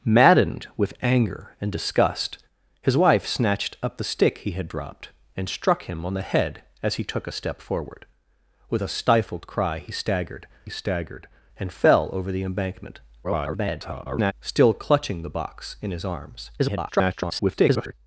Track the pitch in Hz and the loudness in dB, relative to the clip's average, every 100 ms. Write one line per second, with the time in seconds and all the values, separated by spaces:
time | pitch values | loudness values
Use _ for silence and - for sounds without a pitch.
0 | 113 110 143 170 107 120 - - 101 - | 6 8 10 8 4 -2 -10 -2 -2 0
1 | 123 127 107 - - _ 104 90 - - | 2 2 2 -2 -14 _ -4 -4 -2 2
2 | 95 - - - _ _ _ _ - 127 | 2 2 -8 -10 _ _ _ _ 0 4
3 | 180 110 - - 110 101 - - 123 - | 4 4 0 0 0 0 -4 -6 -8 -6
4 | - - 170 - 104 90 82 78 69 - | -8 2 0 2 -6 -4 -6 -6 -8 -12
5 | - _ _ - 95 - - 175 - 82 | -20 _ _ -8 -6 -2 0 0 -2 -6
6 | 87 95 95 151 80 - _ _ 110 - | -4 -4 0 0 0 -6 _ _ -4 -2
7 | 113 - - - 87 78 - 90 73 - | -4 -6 -6 -6 -6 -8 -4 -4 -4 -14
8 | - _ _ _ _ _ _ 113 98 - | -20 _ _ _ _ _ _ -2 -2 -2
9 | - 117 101 87 - - 90 80 - - | 4 4 2 -8 -6 -2 -2 -2 -8 -6
10 | - 92 90 - - - - - - 87 | -2 -2 -2 -10 -18 -20 -16 -8 -4 -4
11 | 85 - - _ _ - 95 - 160 113 | -6 -12 -18 _ _ -10 -10 2 6 6
12 | 76 95 92 95 95 95 95 - 80 - | 2 -4 -4 -4 -2 -2 -4 -6 -16 -18
13 | - - - 76 73 78 104 80 - 78 | -20 -10 -4 -4 -4 -4 -4 -4 -10 -12
14 | - 67 101 - - - 123 - - 143 | -6 -2 -2 -2 -6 4 4 4 2 0
15 | - 87 78 80 - - - - 104 87 | 2 -8 -6 -6 -8 -10 -16 -8 -6 -4
16 | 95 78 73 - - - 131 98 - - | -6 -8 -10 -16 -18 -2 -2 -2 -2 2
17 | 92 - 87 - 95 - 165 120 - - | 0 0 -6 0 -2 4 4 4 -2 -16